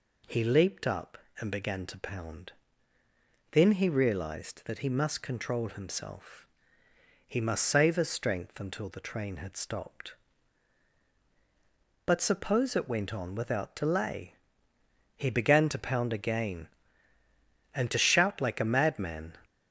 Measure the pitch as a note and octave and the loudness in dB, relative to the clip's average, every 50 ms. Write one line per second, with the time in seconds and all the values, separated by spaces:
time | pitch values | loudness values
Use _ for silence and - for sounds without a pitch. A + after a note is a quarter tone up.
0 | _ _ _ _ _ - - A#2+ A2+ A#2 B2 D3+ F3 G3 F#3+ - - B2+ G2+ E2+ | _ _ _ _ _ -4 -2 0 2 4 6 6 6 6 2 -2 -2 -2 -2 -2
1 | - - - - _ _ _ - A#2 G#2 G#2 G2+ F#2+ G#2+ G2 F#2+ F#2 - - F#2+ | -4 -10 -18 -20 _ _ _ -8 -6 -4 -4 -4 -4 -4 -4 -4 -6 -8 -10 -12
2 | - - G2+ F#2 E2 D#2+ D#2+ E2+ F#2 - - _ _ _ _ _ _ _ _ _ | -10 -10 -8 -10 -10 -10 -12 -14 -16 -18 -20 _ _ _ _ _ _ _ _ _
3 | _ _ _ _ _ _ _ _ _ _ - D#3 E3+ G#3 G#3 F3+ G3 F#3 D3+ C3 | _ _ _ _ _ _ _ _ _ _ 4 6 6 6 6 4 2 2 4 4
4 | C3+ A#2+ G#2 F#2 E2 D#2 D#2 E2 F2 - - - - - A2 - - C#3 B2+ C3 | 4 4 2 0 -2 -4 -6 -8 -10 -12 -14 -12 -10 -10 -8 -4 -4 -2 0 0
5 | D3+ D3 - - - - B2+ A2+ - - B2 A#2+ A#2 G2+ - G#2 F#2+ F2+ - - | 0 -2 -4 -6 -6 -6 -6 -6 -4 -4 -2 -2 -2 -4 -6 -10 -10 -8 -8 -8
6 | - G2+ G2+ G2 - - - - - _ _ _ _ _ _ _ _ _ _ _ | -8 -10 -12 -14 -16 -20 -20 -20 -20 _ _ _ _ _ _ _ _ _ _ _
7 | _ _ _ _ _ _ - B2 A2 A2+ G#2+ - - - - C#3+ D3+ E3 E3 F3 | _ _ _ _ _ _ -4 -2 0 0 0 0 0 2 4 6 6 6 4 2
8 | D#3+ - - - - B2 G2 F2+ F2+ - _ - G#2 F#2+ - - G#2+ F#2+ - - | -2 -2 -4 -2 -2 -2 -2 -2 -4 -10 _ -10 -8 -8 -6 -8 -8 -8 -10 -10
9 | - - - A2+ G#2 G2+ F#2+ D#2 E2 G2 - - - _ A2+ G2 - - _ _ | -12 -8 -6 -6 -6 -6 -6 -8 -10 -10 -8 -10 -8 _ -6 -8 -8 -10 _ _
10 | - - - _ _ _ _ _ _ _ _ _ _ _ _ _ _ _ _ _ | -18 -18 -18 _ _ _ _ _ _ _ _ _ _ _ _ _ _ _ _ _
11 | _ _ _ _ _ _ _ _ _ _ _ _ _ _ _ _ _ _ _ _ | _ _ _ _ _ _ _ _ _ _ _ _ _ _ _ _ _ _ _ _
12 | _ - F3 F3 - - G3 - - - G3+ A#3 C4+ B3 - F3 D#3 C#3 A#2+ A2 | _ 0 2 2 4 0 0 0 0 0 2 2 2 2 0 -2 -2 0 -2 -2
13 | G2+ F#2 A2 G2+ F2+ F2+ F#2+ G#2+ - - B2 G#2 - - _ - D3 D3+ E3+ F#3+ | -2 -4 -4 -6 -6 -6 -4 -6 -4 -2 -2 -2 -2 -6 _ -2 -2 0 0 0
14 | G#3+ - - F#2+ F2+ F2 _ _ _ _ _ _ _ _ _ _ _ _ _ _ | -2 -2 -6 -8 -10 -14 _ _ _ _ _ _ _ _ _ _ _ _ _ _
15 | _ _ _ _ - C3 G#2 B2 G#2+ - C#3+ D#3 D#3 D3 - A#2+ - - C3+ B2 | _ _ _ _ -4 0 0 2 6 6 6 6 6 4 0 -4 -4 -2 -2 0
16 | A#2+ A#2+ A2+ G2+ - A2+ A2+ A2+ A2+ G#2 F2+ E2+ D#2+ - _ _ _ _ _ _ | 0 -2 -4 -4 -2 -2 -2 0 -2 -4 -6 -8 -12 -16 _ _ _ _ _ _
17 | _ _ _ _ _ _ _ _ _ _ _ _ _ _ - C#3+ B2 A2+ - A#2 | _ _ _ _ _ _ _ _ _ _ _ _ _ _ -4 -4 -2 0 2 2
18 | - - - F3 F3 G3+ - - C#3 A#2 - - A#2+ A2 A#2+ C3 D3+ D#3+ - - | 4 6 6 6 4 4 0 0 -2 -2 0 0 0 2 4 4 4 4 2 0
19 | G2 E2+ D#2+ D#2 D#2 E2 - - _ _ _ _ _ _ | -6 -4 -4 -8 -10 -12 -16 -20 _ _ _ _ _ _